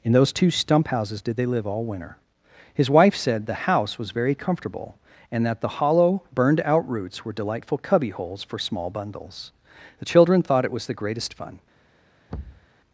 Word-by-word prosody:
In 115 - +1
those 135 +2 +5
two 185 - +3
stump 155 -1 +2
houses 105 -1 -4
did 115 +2 -5
they 125 - -1
live 120 -3 -2
all 110 +3 -4
winter. 95 -7 -10 0.6
His 145 -3 +1
wife 170 +7 +7
said 110 -5 -2
the 110 -3 -6
"house'' 105 +2 +1
was 115 -4 -7
very 120 +5 0
comfortable, 175 +4 -6 0.3
and 115 -1 -1
that 115 -1 -3
the - - -5
hollow, 175 +5 +3
burned 135 +6 +3
out 155 +1 +1
roots 105 -7 -7
were 110 - -9
delightful 110 +1 -5
"cubby - - +1
holes" - - -10
for - - -9
small 85 0 -5
bundles. 100 +2 -11 0.5
The - - -13
children 170 +1 +6
thought 130 -4 +2
it - - -4
was 120 - -6
the - - -5
greatest 110 +2 -6
fun. - - -15
120 Hz, 185 wpm, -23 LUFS, 110-150 Hz, 0.6 s, wife